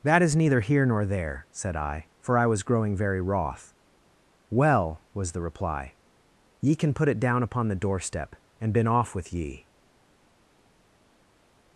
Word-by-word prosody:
"That 165 +5 +6
is 160 -4 +4
neither 150 -6 +5
here 140 +4 +3
nor 110 -5 +2
there," 90 -9 -4
said - - -6
I, 75 +2 -6
for 125 - 0
I 120 0 +5
was 110 -4 +1
growing 110 -4 +1
very 95 -2 -1
wroth. 90 -8 -3 0.7
"Well," 115 - +3
was 95 -4 -5
the 90 - -6
reply, 85 - -6 0.7
"ye 145 +6 +3
can 155 -4 0
put 155 0 +1
it 130 -7 +2
down 125 0 +2
upon 120 +1 -2
the 105 - -1
doorstep, 95 -2 -4 0.2
and 110 -1 -2
been 115 -1 +3
off 120 0 +2
with 90 -4 -8
ye." 70 -7 -8
110 Hz, 160 wpm, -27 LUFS, 90-125 Hz, 0.7 s, That